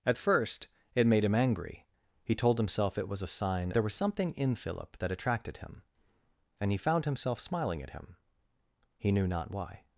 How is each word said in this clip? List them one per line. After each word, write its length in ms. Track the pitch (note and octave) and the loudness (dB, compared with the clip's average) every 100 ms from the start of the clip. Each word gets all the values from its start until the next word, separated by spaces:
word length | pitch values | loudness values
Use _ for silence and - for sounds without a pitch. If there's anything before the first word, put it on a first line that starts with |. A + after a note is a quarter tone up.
At 120 | B2+ A#2+ | 0 0
first 500 | - F3 A2 - - _ _ | 2 2 2 -4 -8 _ _
it 120 | - A#2 | 2 6
made 160 | A2 | 6
him 120 | G#2 | 6
angry, 520 | A2 C3 F#2 E2 E2 _ _ _ _ | 4 2 0 -4 -14 _ _ _ _
he 120 | - | -4
told 220 | A2+ A#2+ A#2 | 2 4 4
himself 400 | G#2+ - G2+ - | 2 2 0 0
it 100 | G2 | -4
was 140 | G2 | -4
a 60 | F#2 | -4
sign 440 | - G2 F#2 F2+ | -2 0 0 2
there 100 | A2+ | 2
was 120 | G#2+ | 0
something 380 | - G3+ - F3+ | 0 -2 0 -4
in 240 | - C3+ A#2+ | 0 -2 0
Philip 420 | - F2+ - - | -4 -8 -10 -6
that 140 | F2+ | -4
attracted 460 | F#2 B2+ A2+ - - | -2 -2 -2 -4 -12
him, 240 | - - _ _ _ _ _ _ _ _ | -14 -16 _ _ _ _ _ _ _ _
and 100 | G2+ | -2
he 60 | G2+ | 0
found 260 | - E3 | 2 0
himself 360 | D3+ C3+ B2+ A#2+ | 0 -2 -2 -4
smiling 420 | - F3 C3 D#2+ | -4 -2 -2 -4
at 80 | C2+ | -6
him 260 | - - - _ _ _ _ _ _ _ _ | -12 -16 -20 _ _ _ _ _ _ _ _
he 80 | G#2 | 0
knew 160 | G2+ F#2+ | 2 2
not 220 | F2 D2+ | -2 -4
why. 340 | G2 G2+ - _ | -8 -8 -12 _